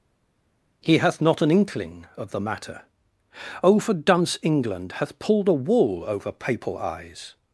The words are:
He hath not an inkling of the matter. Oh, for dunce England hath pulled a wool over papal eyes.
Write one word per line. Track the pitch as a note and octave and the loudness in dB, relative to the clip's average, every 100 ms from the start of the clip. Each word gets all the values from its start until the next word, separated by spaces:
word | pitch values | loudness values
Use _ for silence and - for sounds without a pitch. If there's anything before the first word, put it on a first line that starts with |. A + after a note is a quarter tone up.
| _ _ _ _ _ _ _ _ | _ _ _ _ _ _ _ _
He | - D#3 | 2 4
hath | E3 - | 4 2
not | D#3+ D#3 | 2 2
an | D#3 | 4
inkling | F#3 G3+ - E2+ F2 E2 - | 4 2 -4 -10 -12 -20 -14
of | A2 | -10
the | G#2 | -8
matter. | G#2 G2+ - F2+ _ _ _ _ _ - - - | -6 -8 -12 -18 _ _ _ _ _ -18 -16 2
Oh, | F3+ G#3 | 4 4
for | - | 2
dunce | F3+ D3 F3 F3 - | 0 4 4 2 -2
England | E3 D3+ A2+ F2+ F2+ | 0 0 0 -6 -8
hath | - D3 - | -6 -8 -6
pulled | - G#3+ G3 | 0 2 2
a | |
wool | D3+ C3+ A#3+ C3+ F2 F#2 | 0 2 2 2 0 -4
over | G2+ G#2 | -6 -6
papal | - - A#2 - F2+ | -8 -6 -4 -6 -6
eyes. | G2 E2 E2 E2 - _ _ | -6 -8 -14 -18 -20 _ _